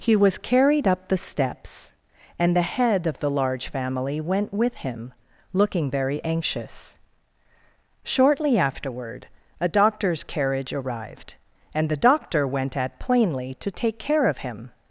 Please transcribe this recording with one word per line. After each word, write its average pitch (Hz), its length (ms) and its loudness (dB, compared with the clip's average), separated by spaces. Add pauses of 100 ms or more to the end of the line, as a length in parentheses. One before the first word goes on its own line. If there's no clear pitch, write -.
He 226 140 4
was 196 240 4
carried 277 480 2
up 185 220 0
the 190 60 2
steps, - 760 -6 (460)
and 175 160 2
the 180 80 4
head 202 420 0
of 156 140 -2
the 143 100 0
Large 131 380 0
Family 131 520 -2
went 190 320 -2
with 233 260 -2
him, 120 360 -8 (400)
looking 180 380 0
very 139 320 -2
anxious. - 720 -4 (1040)
Shortly 277 540 4
afterward 123 680 -2 (320)
a 175 100 0
doctor's 202 540 2
carriage 135 500 -2
arrived, 120 600 -8 (360)
and 156 160 0
the 151 80 0
doctor 160 520 2
went 135 280 -2
at 131 220 -4
plainly 156 600 0
to - 100 -4
take 226 300 -4
care 294 260 0
of 151 140 0
him. 117 320 -8 (180)